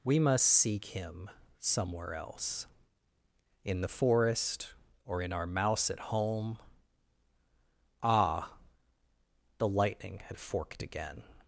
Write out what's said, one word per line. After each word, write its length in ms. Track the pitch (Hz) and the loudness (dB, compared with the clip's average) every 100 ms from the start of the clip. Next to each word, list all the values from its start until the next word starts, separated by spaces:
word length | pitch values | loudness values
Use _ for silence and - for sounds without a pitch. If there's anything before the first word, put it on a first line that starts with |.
We 140 | 127 151 | 4 4
must 280 | 147 131 | 6 6
seek 400 | - - 113 104 | 6 4 4 0
him 440 | - 95 85 85 92 - - _ | -4 -8 -8 -10 -14 -16 -20 _
somewhere 560 | - - 90 85 87 | -2 -2 -2 -4 -6
else; 520 | 80 - - - - - - _ _ _ _ _ _ _ _ | -8 -8 -8 -8 -8 -12 -18 _ _ _ _ _ _ _ _
in 180 | - 92 | -6 -4
the 60 | |
forest 920 | 90 - 127 117 117 117 - - - - _ _ | -4 0 4 6 4 2 -4 -6 -12 -16 _ _
or 160 | - 90 | -6 -4
in 120 | 90 | -2
our 140 | 87 85 | -4 -2
mouse 440 | 92 104 110 - | 0 2 2 -2
at 80 | - | -4
home. 600 | - 110 107 110 110 113 - - _ _ _ _ _ _ _ _ _ _ _ _ | -4 -2 0 -2 -4 -6 -14 -20 _ _ _ _ _ _ _ _ _ _ _ _
Ah!" 580 | 117 110 90 80 - - - _ _ _ _ _ _ _ _ _ | 2 4 4 0 -6 -16 -20 _ _ _ _ _ _ _ _ _
The 80 | 110 | 0
lightning 520 | 98 101 - 98 95 - | 4 2 0 -12 -12 -12
had 120 | - | -12
forked 440 | - 92 78 - | -4 -4 -4 -10
again. 420 | 90 78 76 71 - - | -10 -8 -8 -12 -18 -20